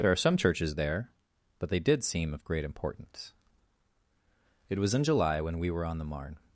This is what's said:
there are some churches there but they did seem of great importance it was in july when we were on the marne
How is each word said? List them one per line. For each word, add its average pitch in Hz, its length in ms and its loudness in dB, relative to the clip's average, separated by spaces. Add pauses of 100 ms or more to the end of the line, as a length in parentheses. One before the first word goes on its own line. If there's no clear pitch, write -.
there 101 100 6
are 90 40 6
some 170 200 4
churches 82 380 2
there 78 380 -2 (480)
but 87 100 -4
they 92 100 0
did 135 240 2
seem 80 300 -2
of 73 100 -10
great 80 220 -2
importance - 680 -10 (1300)
it 98 120 -2
was 101 160 2
in 139 80 2
july 85 380 2
when 82 180 -2
we 87 100 0
were 85 160 0
on 82 140 -4
the 78 40 -6
marne 73 360 -8 (160)